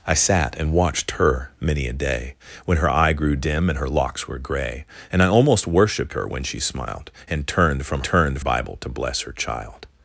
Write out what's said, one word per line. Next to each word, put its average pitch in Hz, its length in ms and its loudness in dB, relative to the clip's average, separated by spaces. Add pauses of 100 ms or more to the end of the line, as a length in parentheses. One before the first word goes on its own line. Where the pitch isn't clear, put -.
I 80 80 2
sat 80 420 2
and 78 160 0
watched 85 380 2
her 67 480 0
many 73 280 -2
a 60 60 -4
day, 65 420 -4 (300)
When 87 140 2
her 78 100 2
eye 78 240 4
grew 73 220 2
dim 76 340 0
and 73 80 -2
her 67 100 -2
locks 67 400 -2
were 65 120 -8
gray; 65 460 -6 (260)
And 92 100 4
I 92 60 6
almost 120 400 6
worshipped 95 460 2
her 50 140 -4
when 65 160 -6
she - 160 -8
smiled, - 520 -8 (160)
And 76 200 -4
turned 71 380 2
from 71 180 -4
turned 71 380 2
Bible 60 420 -2
to - 80 -10
bless 64 340 -6
her 60 100 -10
child. - 540 -8 (180)